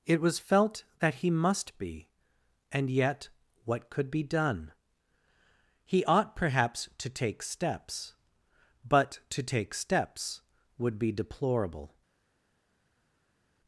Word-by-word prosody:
It 165 0 +5
was 170 0 +3
felt 210 +2 +4 0.2
that 160 -3 +3
he 180 - 0
must 175 +4 +1
be, 85 -5 -10 0.6
and 135 -1 0
yet, 135 +2 +1 0.4
what 115 0 -3
could 145 -2 -2
be 155 +2 -1
done? 140 - -1 1.1
He 185 -1 +3
ought 215 +1 +4
perhaps 120 -8 +1
to - - -5
take - - -3
steps; - - -4 0.7
but 140 +2 +4
to 140 - -3
take 125 -6 -2
steps - - -1 0.4
would 120 -3 -1
be 115 -1 +1
deplorable. 105 - -3
135 Hz, 115 wpm, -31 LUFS, 115-165 Hz, 1.1 s, It